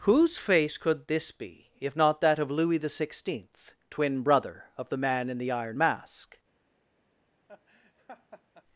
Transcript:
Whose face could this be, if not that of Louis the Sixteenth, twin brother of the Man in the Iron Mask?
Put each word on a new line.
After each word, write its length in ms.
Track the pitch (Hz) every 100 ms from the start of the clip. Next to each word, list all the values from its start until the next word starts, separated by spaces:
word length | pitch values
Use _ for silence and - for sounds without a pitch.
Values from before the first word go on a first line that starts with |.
Whose 340 | - 262 330 -
face 400 | - 175 151 -
could 260 | 160 151
this 240 | 139 156 -
be, 400 | - 101 85 _ _
if 160 | 139
not 260 | 143 156 151
that 180 | 160 151
of 100 | 139
Louis 300 | 147 165 165
the 100 | 147
Sixteenth, 840 | - 151 - - 131 92 - - _ _
twin 320 | - 147 135
brother 400 | 123 139 101 85 -
of 140 | - 123
the 80 | 135
Man 320 | 135 127 123
in 80 | 123
the 140 | 127
Iron 280 | 123 113 117
Mask? 640 | 165 104 - - - - _ _ _ _ _ _ _ _ _ _ _ 202 _ _ _ _ - 233 _ 208 _ - _